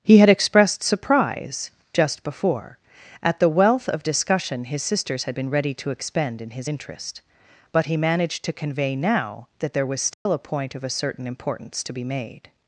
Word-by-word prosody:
He 215 0 +11
had 210 0 +10
expressed 205 0 +6
surprise, 255 +7 +1 0.2
just - - +1
before, - - -3 0.4
at 170 0 0
the 175 - +6
wealth 215 +10 +4
of 155 - -2
discussion 150 -3 0
his 145 +3 -5
sisters 135 -9 -2
had 130 - -6
been 130 0 -4
ready 145 0 0
to 140 +2 -6
expend 130 -2 -4
in 115 0 -11
his 130 +4 -8
interest, 150 -2 -8 0.5
but 165 -1 +3
he 160 +2 -1
managed 165 +1 0
to 165 - -3
convey 145 -4 -3
now 135 - -1
that 160 - -4
there 140 -1 0
was 135 0 -3
still 205 - -1
a 165 - 0
point 140 -1 -6
of 135 - -10
a 130 - -5
certain 130 0 -4
importance 125 - -6
to - - -8
be 125 -1 -8
made. 130 -3 -8
145 Hz, 190 wpm, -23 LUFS, 130-175 Hz, 0.5 s, He